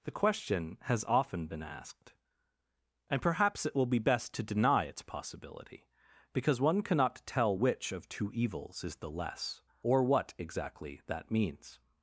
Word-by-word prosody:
The - - -7
question 100 - 0
has 120 -4 0
often 95 -12 +2
been 80 0 -8
asked, 75 -1 -13 0.9
and 135 - 0
perhaps 190 +2 +3
it 150 - -2
will 135 -2 +4
be 125 -1 +2
best 120 +1 +2
to 115 - -3
deny 105 0 +4
its - - -10
possibility, - - -12 0.5
because 130 0 +2
one 160 +9 +4
cannot 140 -11 +2
tell 115 -6 +2
which 125 +7 +1
of - - -8
two 100 - -4
evils 115 -2 -3
is - - -6
the - - -9
less, - - -5 0.2
or 130 +2 +5
what 140 +2 +2
exactly 70 -1 -7
that - - -6
means. 90 - -2
120 Hz, 160 wpm, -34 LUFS, 100-140 Hz, 0.9 s, or